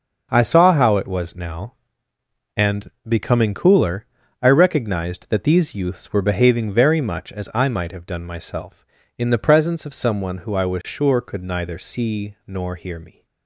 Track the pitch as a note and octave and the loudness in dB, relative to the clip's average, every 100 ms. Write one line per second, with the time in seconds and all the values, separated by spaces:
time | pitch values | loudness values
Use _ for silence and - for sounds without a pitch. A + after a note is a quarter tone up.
0 | _ _ _ A#2+ A#2 E3 F#3 D#3+ A#2+ G2+ | _ _ _ 2 4 6 6 4 4 2
1 | - F#2 F2 F2 E2+ E2 G#2 _ _ _ | 0 -4 -4 -8 -8 -6 -10 _ _ _
2 | _ _ _ _ _ - G#2 G2+ - _ | _ _ _ _ _ 0 0 0 -8 _
3 | A2 A2 - A#2+ G#2+ G2 F3+ G3 F#2 F#2 | -2 -2 2 2 2 2 4 4 2 -2
4 | _ _ _ _ B2+ C#3 F3+ D3+ A2 F#2 | _ _ _ _ 4 6 4 2 -2 -2
5 | F2 F2+ - G#2 D3 E3+ D#3+ G2+ F2+ - | -2 -6 -2 0 2 2 2 -4 -6 -6
6 | - G#2 F#2+ F#2+ B2+ A#2 A2 G2+ C#3 D#3+ | -4 0 0 4 4 4 0 2 2 2
7 | A#2+ E2 - - G2+ A2+ C3+ G#2+ E2+ F#2 | -2 -6 -8 -12 -6 -2 -2 -2 -4 -8
8 | F2 F2 E2+ E2+ - E2 E2+ _ _ _ | -8 -8 -8 -10 -8 -10 -10 _ _ _
9 | _ - A#2+ A#2 - D3+ D#3 E3 C#3+ - | _ -6 -2 0 4 4 2 -6 -8 -4
10 | A#2+ G#2 F#2+ F2+ A2 G2 F#2 F#2 - - | -2 -2 -4 -6 -4 -2 -2 -4 -6 -2
11 | C#3+ B2+ - - F#2 F2+ F2 E2 - - | 0 0 -2 -10 -6 -6 -6 -8 -10 -6
12 | A2+ G#2+ G#2 G#2 - F#2+ F2+ E2+ F2+ E2+ | -4 -4 -8 -12 -10 -6 -6 -6 -10 -10
13 | E2 _ _ _ | -12 _ _ _